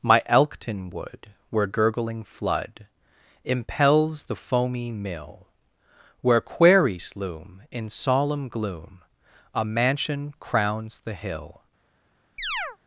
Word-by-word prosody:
My 115 Hz, -1 st, +7 dB
Elkton 105 Hz, -10 st, +2 dB
wood, 105 Hz, -, -12 dB, 0.2 s
where 105 Hz, -2 st, +1 dB
gurgling 115 Hz, +2 st, -1 dB
flood -, -, -5 dB, 0.6 s
Impels 150 Hz, +5 st, +2 dB
the -, -, -6 dB
foamy 125 Hz, -1 st, -2 dB
mill, 95 Hz, -8 st, -10 dB, 0.7 s
Where 120 Hz, -2 st, +5 dB
quarries 170 Hz, -, +5 dB
loom, 95 Hz, +1 st, -10 dB
in 115 Hz, -3 st, -7 dB
solemn 140 Hz, +4 st, +3 dB
gloom, 95 Hz, -6 st, -8 dB, 0.5 s
A 110 Hz, -, -1 dB
mansion 140 Hz, +6 st, 0 dB
crowns 110 Hz, 0 st, -2 dB
the 110 Hz, -, -8 dB
hill. -, -, -10 dB
115 Hz, 100 wpm, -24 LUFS, 105-130 Hz, 0.7 s, My